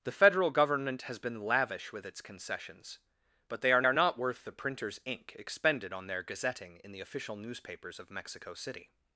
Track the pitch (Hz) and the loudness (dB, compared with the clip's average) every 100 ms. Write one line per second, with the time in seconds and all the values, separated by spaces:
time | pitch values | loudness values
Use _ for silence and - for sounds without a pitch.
0 | - - 196 185 175 147 147 139 139 127 | -8 8 8 8 4 6 4 4 0 -4
1 | - 117 120 117 104 127 123 92 - 107 | -8 -6 -6 -6 2 2 2 -2 -8 -10
2 | 95 - - 98 - 95 - 87 - - | -10 -14 -16 -14 -8 -8 -8 -16 -16 -18
3 | _ _ _ _ _ 117 131 127 127 135 | _ _ _ _ _ 0 6 8 6 6
4 | 175 117 127 120 - - 135 131 107 - | 4 2 -2 -2 -12 -6 -6 -4 -6 -6
5 | - 123 - - 107 - 160 143 95 92 | -8 -10 -10 -14 -10 2 2 2 -4 -8
6 | 92 92 - 101 131 123 90 85 101 98 | -6 -6 -6 -4 -4 -4 -14 -16 -14 -12
7 | 90 139 - 104 110 120 - 87 - - | -8 -8 -8 -8 -8 -10 -12 -12 -12 -14
8 | 92 98 - - - 87 - 101 87 _ | -12 -12 -12 -14 -12 -10 -10 -10 -16 _
9 | _ | _